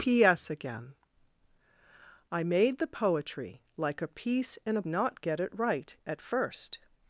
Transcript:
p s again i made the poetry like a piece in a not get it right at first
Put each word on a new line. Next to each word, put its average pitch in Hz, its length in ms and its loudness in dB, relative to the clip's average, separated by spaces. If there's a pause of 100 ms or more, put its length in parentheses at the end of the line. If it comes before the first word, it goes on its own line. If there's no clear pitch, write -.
p 240 220 6
s 180 260 4
again 127 460 -10 (1400)
i 170 100 0
made 185 380 4
the 330 80 0
poetry 147 720 -2 (160)
like 151 240 -2
a 165 60 -4
piece - 580 -4
in 214 100 0
a 208 100 0
not 175 380 -2
get 160 180 -2
it 185 160 -2
right 214 480 -4
at 156 160 -8
first - 560 -4 (340)